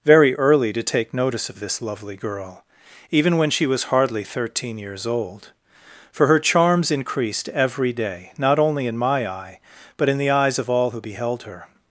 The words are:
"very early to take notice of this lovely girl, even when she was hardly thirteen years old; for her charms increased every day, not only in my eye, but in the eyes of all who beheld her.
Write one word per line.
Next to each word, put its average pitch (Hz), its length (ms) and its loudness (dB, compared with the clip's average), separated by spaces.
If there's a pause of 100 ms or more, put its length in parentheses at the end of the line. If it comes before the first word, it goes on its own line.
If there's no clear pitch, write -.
"very 147 300 8
early 135 380 2
to 113 100 -4
take 113 300 -2
notice 127 360 -4
of 98 100 -16
this 101 220 -6
lovely 104 340 -8
girl, 98 480 -10 (480)
even 165 260 2
when 156 120 2
she 147 160 0
was 131 180 0
hardly 127 400 0
thirteen 117 540 -6
years 101 280 -12
old; 117 440 -4 (640)
for 143 160 4
her 156 120 6
charms 175 520 2
increased 131 580 -4
every 131 440 -2
day, 98 440 -6
not 139 220 2
only 147 280 0
in 117 100 -4
my 127 300 0
eye, 95 320 -12 (380)
but 143 120 2
in 139 80 0
the 139 120 0
eyes 139 280 2
of 117 120 -4
all 123 220 2
who 113 100 -10
beheld 117 420 -6
her. 90 240 -16 (240)